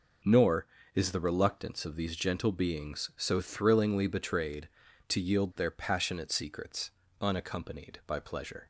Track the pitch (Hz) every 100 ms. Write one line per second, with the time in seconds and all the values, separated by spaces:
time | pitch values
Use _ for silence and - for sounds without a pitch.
0 | _ _ 98 120 107 82 - - - 95
1 | 92 90 87 90 98 - 110 - 85 78
2 | 82 80 95 90 113 87 90 78 73 73
3 | - - - 92 - - 104 113 104 101
4 | 98 95 - 90 78 73 - _ - _
5 | _ 101 90 101 98 87 85 - - 90
6 | - 90 78 - 76 - - - - _
7 | _ _ 101 92 - 90 - - - -
8 | - 76 - 73 69 -